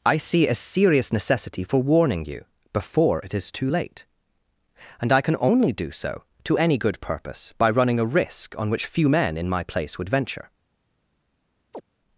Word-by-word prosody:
I 150 - +4
see 155 0 +3
a 120 - +1
serious 160 - +4
necessity 95 -3 0
for 130 +8 +1
warning 145 - +2
you 70 0 -12 0.3
before - - +1
it - - -10
is 95 -4 -1
too 130 - -3
late; 170 +4 -4 1.0
and 120 - -2
I 130 - +7
can 160 +3 0
only 235 0 +3
do 85 -7 -7
so - - -5 0.2
to - - +1
any 160 -3 +3
good - - -3
purpose - - -6
by 115 -1 +4
running 120 0 +2
a 115 - +1
risk 115 - -1
on 105 -1 -3
which 115 - -2
few 155 -4 +1
men 150 - +2
in 85 +2 -5
my 90 -1 -2
place - - -5
would 90 0 -7
venture. 135 0 -3
125 Hz, 175 wpm, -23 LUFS, 100-155 Hz, 1.0 s, I